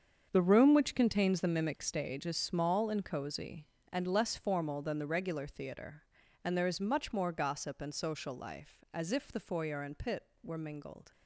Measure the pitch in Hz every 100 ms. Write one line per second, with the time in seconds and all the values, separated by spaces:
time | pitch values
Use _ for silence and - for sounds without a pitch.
0 | _ _ _ 190 175 208 277 294 - -
1 | 233 208 190 185 175 165 160 147 - 156
2 | 151 135 170 160 - 175 170 190 220 214
3 | 185 151 143 - - 160 - _ _ 180
4 | 180 196 226 - - 185 156 143 151 151
5 | 147 165 185 151 143 - 135 - - 151
6 | _ _ _ _ 175 180 180 175 196 294
7 | - 208 180 165 139 143 - - 147 -
8 | 165 156 147 123 110 71 147 - _ 160
9 | 165 269 - 226 - 170 156 147 143 151
10 | 247 202 _ _ 165 160 156 147 - -
11 | - _